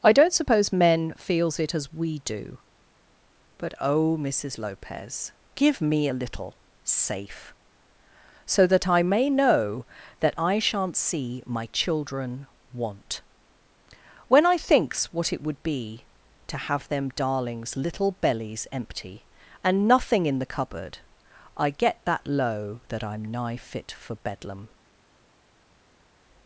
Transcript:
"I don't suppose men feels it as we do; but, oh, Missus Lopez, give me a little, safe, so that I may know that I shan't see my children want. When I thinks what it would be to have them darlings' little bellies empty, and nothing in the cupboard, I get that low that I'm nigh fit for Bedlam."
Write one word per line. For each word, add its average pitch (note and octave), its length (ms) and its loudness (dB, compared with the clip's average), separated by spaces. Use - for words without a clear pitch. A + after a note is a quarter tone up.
"I - 100 8
don't D4+ 200 8
suppose G#3+ 400 2
men E3 420 4
feels E3+ 440 0
it D#3 160 -2
as C#3+ 180 -4
we D#3+ 260 -4
do; - 380 -8
but, - 200 -6
oh, D#3+ 380 2
Missus C#3 400 -6
Lopez, - 720 -10
give C#4+ 260 2
me D3+ 300 0
a C3+ 60 0
little, A#2+ 420 -8
safe, - 680 -6
so - 200 4
that F#3 220 4
I F3 160 4
may G#3 260 2
know E3+ 560 2
that D3+ 160 2
I F#3 220 0
shan't F#3+ 360 -2
see B2+ 500 -4
my A2+ 220 -4
children C#3 800 -4
want. A2 520 -8
When D4 160 8
I F4 120 4
thinks A3+ 540 2
what E3 220 -2
it D3+ 100 -6
would D3 220 -6
be A#2 400 -6
to D3 100 -6
have C#3+ 300 -4
them C#3 300 -2
darlings' B2+ 580 -2
little E3+ 380 -2
bellies A2+ 580 -2
empty, G#2 540 -8
and G3 200 4
nothing A3+ 420 4
in C3+ 120 0
the C3 140 -4
cupboard, F2+ 460 -6
I D3 140 2
get - 340 0
that E3+ 200 -2
low A#2 640 -2
that A2 160 -4
I'm G#2+ 220 -6
nigh A#2 320 -4
fit - 340 -10
for - 240 -10
Bedlam." G2 540 -10